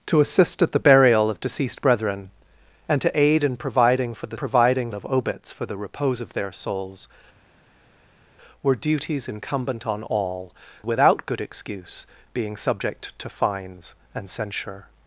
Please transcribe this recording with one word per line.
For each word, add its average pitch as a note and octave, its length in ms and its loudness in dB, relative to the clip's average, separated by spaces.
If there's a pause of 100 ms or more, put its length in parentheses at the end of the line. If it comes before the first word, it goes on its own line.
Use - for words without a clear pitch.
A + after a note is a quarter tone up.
To D#3 140 4
assist - 400 4
at E3 100 2
the - 80 0
burial B2 500 6
of G#2 100 -6
deceased - 420 -4
brethren, G#2 500 0 (580)
and C#3+ 120 2
to - 180 0
aid D3 240 4
in C3 120 -2
providing B2 580 2
for - 140 -10
the A2+ 100 -10
providing B2 600 2
of - 120 -10
obits B2+ 460 -2
for - 140 -8
the G#2 120 -8
repose A#2 440 -4
of G2+ 120 -12
their G2 180 -4
souls, F#2+ 560 -8 (1600)
were C3+ 120 4
duties D3 540 -2
incumbent A#2+ 580 -6
on G#2+ 160 -4
all, F#2 500 -4 (320)
without A#2 420 2
good B2 140 -4
excuse - 680 -10 (280)
being G#2+ 220 -4
subject - 640 -4
to - 120 -10
fines F#2+ 640 -4 (200)
and G2 160 -8
censure. G2+ 580 -8 (180)